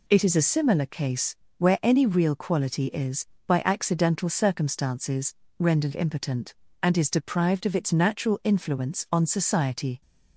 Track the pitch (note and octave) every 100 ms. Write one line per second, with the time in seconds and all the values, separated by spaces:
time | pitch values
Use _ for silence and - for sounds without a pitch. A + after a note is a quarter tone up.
0 | _ G3+ G3 E3 C#3+ D#4 D4 E3+ C#3 -
1 | C#3 B2+ - - - _ F3 F#3+ A#3 B3+
2 | B3+ F3+ D#3+ C#3+ - D#3+ C3+ - C3+ D#3
3 | C3 C3 - - - F3 - G3+ - D#3+
4 | E3 D#3+ F3 - G#3 F3+ D3 - C3+ B2
5 | - C3+ C3+ - - _ E3+ D#3 D3 -
6 | E3 C#3+ - B2 - - - _ F3+ F3
7 | D3+ E3 - F3 E3+ F#3+ G#3 F3+ - E3
8 | F#3 G#3+ A3+ G3+ G#3+ G3+ - C3+ B2+ F3
9 | - E3+ E3 G3+ F3 E3+ C3+ B2+ C3+ B2
10 | _ _ _